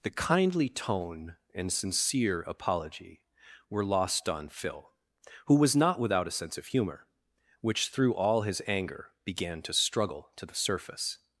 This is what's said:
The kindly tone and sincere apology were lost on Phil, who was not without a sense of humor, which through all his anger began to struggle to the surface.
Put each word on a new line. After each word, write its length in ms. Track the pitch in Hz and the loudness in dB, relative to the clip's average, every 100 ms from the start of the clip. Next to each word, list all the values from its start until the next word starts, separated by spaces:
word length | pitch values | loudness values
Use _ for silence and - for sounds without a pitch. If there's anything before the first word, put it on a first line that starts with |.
The 60 | 107 | -6
kindly 580 | - - 175 185 180 135 | -4 2 4 4 2 -2
tone 680 | - - 98 85 82 80 82 _ | -2 -2 -2 -2 -8 -12 -16 _
and 180 | - 92 | -6 -2
sincere 720 | - 95 90 - 135 110 87 | -2 -2 -2 0 2 0 0
apology 840 | 85 - - 87 78 - 87 82 _ _ - - _ | -6 -4 -2 -2 -2 -12 -18 -20 _ _ -20 -20 _
were 160 | 104 | -2
lost 420 | 101 95 92 - - | 2 2 2 0 -2
on 220 | 78 76 | -4 -6
Phil, 420 | - 90 71 - _ _ _ - - | -8 -8 -8 -18 _ _ _ -20 -20
who 100 | - | 4
was 200 | 147 147 | 6 8
not 240 | 143 165 175 | 6 4 2
without 280 | 117 95 85 | 2 2 0
a 40 | |
sense 260 | - 82 - | -6 -8 -10
of 100 | - | -2
humor, 380 | 131 95 - _ _ _ _ _ _ | 0 0 -4 _ _ _ _ _ _
which 280 | 113 107 - | -2 0 -2
through 260 | - 127 | 2 2
all 260 | 95 98 113 | 4 2 2
his 200 | 104 92 | 0 -4
anger 460 | - 98 90 - - _ | -2 -2 -2 -8 -16 _
began 380 | - 90 87 80 | -8 -4 -6 -6
to 120 | 80 | -2
struggle 580 | 87 - - 101 71 - - | 0 0 0 -2 -4 -14 -16
to 80 | |
the 100 | - | -10
surface. 640 | - - 92 - - - - _ _ | -4 -2 -2 -4 -8 -8 -8 _ _